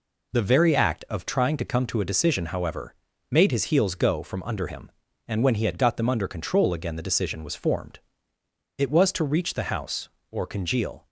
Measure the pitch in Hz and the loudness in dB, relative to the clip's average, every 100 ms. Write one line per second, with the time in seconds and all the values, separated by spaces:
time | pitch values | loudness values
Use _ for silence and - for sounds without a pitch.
0 | _ _ _ 123 98 135 170 139 98 76 | _ _ _ -2 4 4 6 4 2 0
1 | - 101 - - 127 156 98 123 127 113 | -6 -6 -2 0 0 0 0 -2 0 -2
2 | 92 95 165 135 82 92 87 78 62 _ | 0 2 2 0 -2 -2 -2 -4 -10 _
3 | _ _ _ 139 190 120 - 147 101 87 | _ _ _ 2 4 2 2 2 2 2
4 | 117 80 80 95 101 107 85 71 - _ | 0 0 -4 -6 -4 -4 -4 -6 -14 _
5 | _ _ - 110 131 107 110 82 123 - | _ _ -4 0 2 2 0 2 0 2
6 | 117 123 95 85 - 196 131 87 85 80 | -2 0 -2 -6 0 2 2 0 -4 -4
7 | 80 - 87 80 76 - 165 87 - - | -4 -2 -2 -4 -8 -4 -2 -2 -6 -18
8 | _ _ _ _ _ _ _ - 131 156 | _ _ _ _ _ _ _ -4 2 4
9 | 185 - 147 156 170 - 95 90 65 - | 4 0 0 0 -2 -6 -4 -4 -4 -10
10 | - _ _ 110 90 101 90 127 82 57 | -10 _ _ -6 -4 -4 -2 -2 -2 -6
11 | _ | _